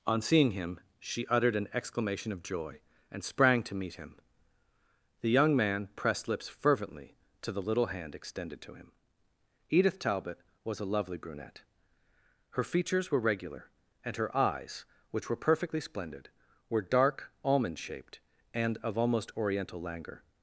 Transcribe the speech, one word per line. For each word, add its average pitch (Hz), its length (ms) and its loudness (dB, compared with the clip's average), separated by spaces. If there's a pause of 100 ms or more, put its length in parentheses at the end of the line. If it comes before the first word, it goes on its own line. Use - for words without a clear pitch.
On 110 120 4
seeing 135 360 4
him, 90 260 -4 (200)
she - 280 -6
uttered 117 300 4
an 101 160 0
exclamation 110 580 -2
of 92 120 -6
joy, 78 360 -6 (320)
and 104 120 -8
sprang 127 400 4
to 104 120 -8
meet 92 200 -4
him. 76 220 -14 (1040)
The 113 80 2
young 143 260 6
man 101 400 2
pressed - 320 -2
lips 107 180 -2
fervently 101 720 -2 (240)
to - 100 -6
the 95 120 -4
little 110 240 2
hand 90 280 -8
extended 82 460 -10
to - 140 -14
him. - 180 -20 (760)
Edith 185 280 4
Talbot 95 400 -4 (240)
was 110 160 -4
a 104 60 -4
lovely 95 320 -2
brunette. 76 460 -12 (880)
Her 127 120 -2
features 180 480 0
were 139 80 2
regular, 95 520 -2 (340)
and 117 120 -6
her 110 200 -2
eyes, 78 480 0 (260)
which - 180 -4
were 117 80 0
perfectly 160 440 0
splendid, 78 480 -8 (400)
were 113 120 4
dark, 127 520 2 (100)
almond 127 360 2
shaped, - 420 -12 (340)
and 117 240 0
of 107 180 -2
almost 117 400 0
Oriental 98 440 -2
languor. 85 420 -8 (200)